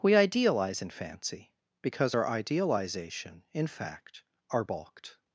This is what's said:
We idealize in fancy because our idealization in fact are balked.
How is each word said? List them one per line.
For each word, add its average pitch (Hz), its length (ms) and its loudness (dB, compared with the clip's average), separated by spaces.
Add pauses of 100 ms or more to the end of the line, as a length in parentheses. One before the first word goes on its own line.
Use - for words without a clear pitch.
We 202 120 6
idealize 190 640 4
in 98 80 -6
fancy - 640 -10 (300)
because 131 320 0
our 117 120 2
idealization 98 1300 -2
in 156 160 -2
fact - 580 -12 (280)
are 117 120 2
balked. - 560 -8 (160)